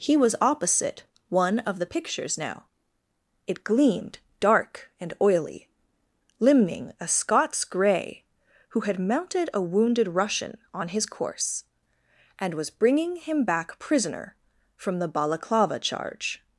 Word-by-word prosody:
He 300 0 +4
was 240 -5 +4
opposite 265 +6 +2 0.3
one 185 +4 +2
of 205 -5 -4
the 175 - -3
pictures 335 - -4
now. - - -8 0.8
It - - -5
gleamed, 260 +6 +2 0.2
dark - - +2
and 175 -3 -9
oily, 180 -6 +1 0.7
limning 240 -4 +4
a - - -9
Scots 300 -1 +3
Grey 195 +2 0 0.5
who 230 - -1
had 205 -3 -2
mounted 320 - -1
a 200 - +1
wounded 225 +5 +2
Russian 200 +5 -1
on 170 - -6
his 215 +3 -1
course, - - -3 0.7
and 190 -3 -4
was 155 -1 -5
bringing 300 - +2
him 315 -4 -1
back 165 -6 -2
prisoner 290 -6 -2 0.4
from 190 -3 -4
the 175 - -2
Balaclava 160 +8 0
charge. - - -4
215 Hz, 130 wpm, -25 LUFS, 180-270 Hz, 0.8 s, He